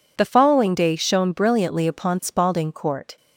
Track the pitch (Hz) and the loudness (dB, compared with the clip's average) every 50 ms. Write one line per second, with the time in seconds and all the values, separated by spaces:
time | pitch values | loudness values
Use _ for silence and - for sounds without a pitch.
0 | _ _ _ - 208 - - 247 269 294 294 269 226 190 180 175 175 165 160 160 | _ _ _ -4 -4 2 4 4 6 6 4 2 2 0 0 2 0 0 0 -2
1 | - - 202 185 185 185 170 - 196 226 240 226 185 165 - 165 165 165 151 - | -2 -2 0 0 0 0 -2 0 0 0 2 0 -2 -2 -2 -2 -2 -2 -4 -4
2 | - 180 180 180 - - _ 185 175 185 175 170 160 156 151 - - 160 139 135 | -4 -4 -4 -4 -6 -6 _ -2 0 0 0 -2 -4 -6 -8 -6 -6 -6 -6 -6
3 | - - - _ _ _ _ | -10 -16 -20 _ _ _ _